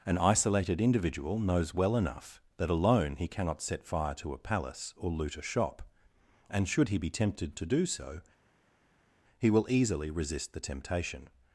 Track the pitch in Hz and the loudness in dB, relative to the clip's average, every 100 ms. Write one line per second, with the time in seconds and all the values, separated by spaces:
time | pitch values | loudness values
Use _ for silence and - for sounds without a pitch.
0 | - 90 90 107 113 101 92 85 117 120 | 0 4 6 4 4 2 2 2 4 4
1 | 85 78 71 110 98 90 80 87 95 117 | 2 -2 -4 -2 2 2 2 2 2 2
2 | 85 - - - _ - 85 82 98 123 | 0 -4 -14 -20 _ -6 0 4 6 4
3 | 76 69 85 - 87 73 - 73 - 85 | 2 -2 -6 -4 -4 -4 -6 -8 -4 -2
4 | 76 71 80 65 - 107 65 - - - | -2 -4 -8 -8 -4 -4 -4 -10 -14 -6
5 | 87 80 76 - - 123 87 - - _ | -4 -2 -4 -6 -4 -2 -2 -4 -18 _
6 | _ _ _ _ _ 101 95 - 143 98 | _ _ _ _ _ -2 0 2 0 0
7 | 87 - 107 - 82 - 82 139 180 - | -2 0 -2 -2 -8 -6 -2 0 0 -4
8 | 67 78 - _ _ _ _ _ _ _ | -10 -12 -16 _ _ _ _ _ _ _
9 | _ _ _ _ 113 107 107 127 120 78 | _ _ _ _ 4 4 4 2 2 0
10 | 76 80 73 76 - 80 - 69 - 90 | -2 -2 -2 -4 -6 -10 -8 -8 -4 -4
11 | 87 69 - _ _ | -4 -10 -16 _ _